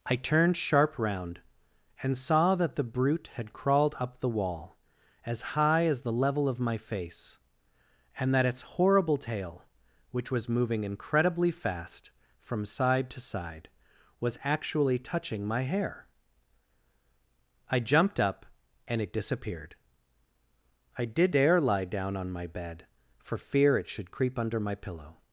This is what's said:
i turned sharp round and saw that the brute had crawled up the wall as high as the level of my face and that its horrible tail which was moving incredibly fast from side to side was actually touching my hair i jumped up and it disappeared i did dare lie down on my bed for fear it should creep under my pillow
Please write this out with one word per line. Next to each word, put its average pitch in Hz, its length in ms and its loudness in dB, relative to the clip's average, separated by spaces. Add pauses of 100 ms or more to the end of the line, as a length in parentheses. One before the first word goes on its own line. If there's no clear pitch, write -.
i 127 100 2
turned 165 420 4
sharp 151 400 4
round 92 440 -2 (600)
and 131 160 0
saw 165 380 2
that 170 200 -2
the 143 80 0
brute 127 520 0
had 107 180 -8
crawled 143 460 2
up 127 180 -6
the 131 120 -2
wall 90 480 -4 (500)
as 117 260 -6
high 156 320 4
as 143 160 0
the 120 100 -4
level 135 380 0
of 120 100 -4
my 120 160 0
face - 640 -8 (800)
and 131 140 2
that 131 120 4
its 123 180 -2
horrible 180 540 2
tail 95 480 -6 (440)
which 123 220 -4
was 120 180 -2
moving 117 340 0
incredibly 165 680 0
fast - 580 -6 (300)
from 107 260 -6
side 131 460 0
to 127 100 -10
side 85 480 -8 (500)
was 120 240 -2
actually 143 540 0
touching 113 480 -4
my 113 160 -2
hair 160 460 -4 (1600)
i 131 100 2
jumped 151 400 2
up 98 280 0 (400)
and 117 140 -2
it 101 120 -4
disappeared 95 640 -4 (1200)
i 123 80 0
did 160 300 2
dare 151 280 6
lie 104 240 2
down 98 320 -2
on 92 140 -4
my 87 160 -4
bed 85 400 -10 (320)
for - 200 -6
fear 143 380 4
it 92 120 -2
should - 240 -10
creep 127 260 -2
under 113 220 -2
my 104 140 -2
pillow 80 440 -12 (140)